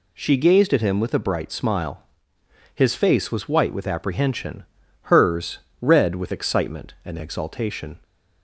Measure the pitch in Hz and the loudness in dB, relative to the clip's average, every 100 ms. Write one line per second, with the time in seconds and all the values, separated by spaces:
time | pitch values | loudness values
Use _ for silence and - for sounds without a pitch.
0 | _ - - 135 156 190 202 123 104 98 | _ -10 0 2 6 4 4 2 2 0
1 | 113 131 101 85 80 - 120 98 78 - | 0 -2 -2 -4 -6 -4 -2 0 -2 -8
2 | _ _ _ _ _ _ _ - 131 - | _ _ _ _ _ _ _ 0 0 2
3 | 196 123 - 110 - 156 98 - 98 82 | 2 2 0 -6 -2 0 0 -2 -4 -4
4 | 101 90 139 123 80 - - _ _ _ | -4 -2 -2 -2 -8 -12 -18 _ _ _
5 | - 170 95 85 - - _ _ 123 160 | 2 4 4 0 -6 -12 _ _ 4 4
6 | 92 90 90 98 - 113 64 76 - - | 4 -2 -6 -6 -2 -2 -2 -8 -14 -16
7 | - 82 78 - 78 - 110 - 76 80 | -10 -10 -8 -8 -8 -6 -6 -6 -12 -14
8 | _ _ _ _ | _ _ _ _